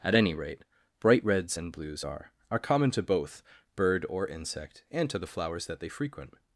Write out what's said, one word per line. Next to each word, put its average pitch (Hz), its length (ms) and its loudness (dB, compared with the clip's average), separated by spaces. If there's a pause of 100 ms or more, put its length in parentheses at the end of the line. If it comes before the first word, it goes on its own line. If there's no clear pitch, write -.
At 95 120 4
any 104 180 6
rate 76 300 -8 (360)
bright 117 240 6
reds 95 340 2
and 82 180 -6
blues 76 320 -8
are 73 280 -10 (200)
are 113 80 0
common 143 320 4
to 107 120 -2
both 80 400 0 (320)
bird 92 340 2
or 92 180 -4
insect 78 640 -10
and 165 200 -2
to 98 80 -4
the 85 80 -6
flowers 85 400 -6
that 82 140 -10
they 85 80 -8
frequent. 139 480 -10 (200)